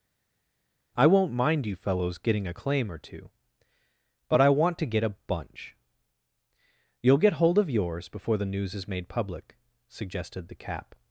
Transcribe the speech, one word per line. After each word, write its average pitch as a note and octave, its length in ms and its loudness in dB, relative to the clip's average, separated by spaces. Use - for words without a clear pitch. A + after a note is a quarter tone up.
I B2+ 120 4
won't F#3 260 4
mind C3 320 0
you G#2 100 -4
fellows F2+ 440 -2
getting G#2 280 -2
a F2 60 -6
claim C3 400 -4
or E2 80 -10
two; - 320 -16
but D3 140 4
I C#3 80 6
want D#3+ 300 2
to C3 120 -4
get G#2+ 140 0
a G#2 100 -2
bunch." - 640 -8
"You'll C3 160 6
get F3+ 160 4
hold E3+ 240 4
of G3 100 2
yours F2 400 -2
before G#2 300 -2
the G2 80 -2
news G2 280 -4
is G2 140 -8
made F#2 220 -6
public," F#2+ 480 -6
suggested F#2 580 -8
the - 80 -16
Cap. - 400 -10